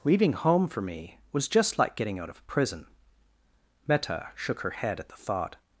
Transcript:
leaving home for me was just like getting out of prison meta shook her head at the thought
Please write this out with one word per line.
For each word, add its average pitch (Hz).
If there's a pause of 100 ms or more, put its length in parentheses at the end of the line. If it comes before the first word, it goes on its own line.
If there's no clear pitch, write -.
leaving 175
home 170
for -
me 82 (120)
was 143
just -
like -
getting 104
out 82
of -
prison 120 (1000)
meta 147
shook -
her 92
head 101
at 92
the -
thought 92 (220)